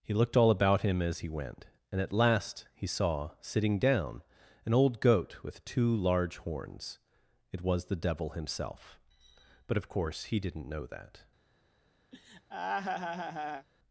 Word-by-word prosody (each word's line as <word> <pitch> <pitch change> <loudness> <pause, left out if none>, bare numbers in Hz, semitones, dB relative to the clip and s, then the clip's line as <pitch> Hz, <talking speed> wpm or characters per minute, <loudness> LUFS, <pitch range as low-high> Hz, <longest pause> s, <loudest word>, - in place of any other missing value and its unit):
He 105 - -4
looked 115 +3 +3
all 115 -2 +9
about 100 -2 +5
him 95 -4 +1
as 85 -1 -2
he 85 - -7
went, 75 -4 -8 0.2
and 95 - -1
at 95 - -4
last 115 0 +3
he - - -7
saw, 75 -2 -1
sitting 105 -2 0
down, 130 +2 +2 0.4
an 115 - +1
old 125 -3 +5
goat 115 -8 +4
with - - -11
two 120 -2 +2
large 90 -4 +1
horns, - - -8 0.5
it 95 - -7
was 90 -1 0
the 100 - -2
Devil 80 -2 -2
himself, 80 -1 -7 0.7
but - - +1
of - - -5
course - - -3
he 110 - -1
didn't 80 -7 -7
know 75 -1 -6
that. - - -16
95 Hz, 145 wpm, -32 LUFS, 85-115 Hz, 0.7 s, all